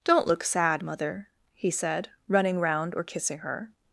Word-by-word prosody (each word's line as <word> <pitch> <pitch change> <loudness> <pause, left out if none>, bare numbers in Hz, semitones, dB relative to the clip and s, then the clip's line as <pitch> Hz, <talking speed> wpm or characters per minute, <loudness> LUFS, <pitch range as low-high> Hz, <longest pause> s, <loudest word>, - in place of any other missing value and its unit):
Don't 335 -2 +6
look 170 - +2
sad, 165 -3 +3
mother," 155 +6 -5 0.2
he 185 - -1
said, 170 -2 -1 0.2
running 190 -2 +3
round 160 0 0
or - - -2
kissing 160 -4 -3
her. 220 +7 -7
170 Hz, 170 wpm, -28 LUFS, 160-195 Hz, 0.2 s, Don't